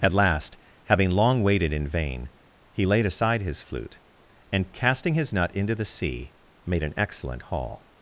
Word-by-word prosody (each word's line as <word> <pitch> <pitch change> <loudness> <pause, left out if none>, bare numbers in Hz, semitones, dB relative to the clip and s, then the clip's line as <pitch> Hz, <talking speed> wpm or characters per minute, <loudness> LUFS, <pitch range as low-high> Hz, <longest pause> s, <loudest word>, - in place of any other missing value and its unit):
At 95 -2 +4
last, 95 -6 +2 0.3
having 95 -1 +4
long 110 +5 +4
waited 100 -6 +3
in 75 -1 -3
vain, 70 -6 -4 0.4
he 95 - 0
laid 105 +4 +4
aside 115 +3 +2
his 95 - -4
flute, - - -10 0.5
and 95 -1 -1
casting 130 - +1
his 155 -7 0
nut 90 -4 +1
into 100 +3 -1
the 110 -1 -4
sea, 65 -12 -2 0.3
made 85 -3 -1
an 75 - -5
excellent 60 -2 -3
haul. - - -7
95 Hz, 170 wpm, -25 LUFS, 80-110 Hz, 0.5 s, At